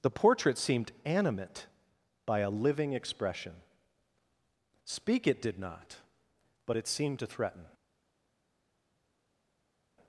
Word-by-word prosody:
The - - +3
portrait - - +5
seemed 120 -5 +1
animate 155 - 0 0.6
by 110 -2 +1
a 100 -1 +1
living 140 +7 +1
expression 125 - -5 1.2
speak 235 +3 0
it 135 - +4
did 110 -6 -3
not, 90 -4 -11 0.7
but 120 - -1
it 115 - -3
seemed 145 -3 0
to - - -4
threaten. - - -5
120 Hz, 100 wpm, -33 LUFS, 105-150 Hz, 1.2 s, portrait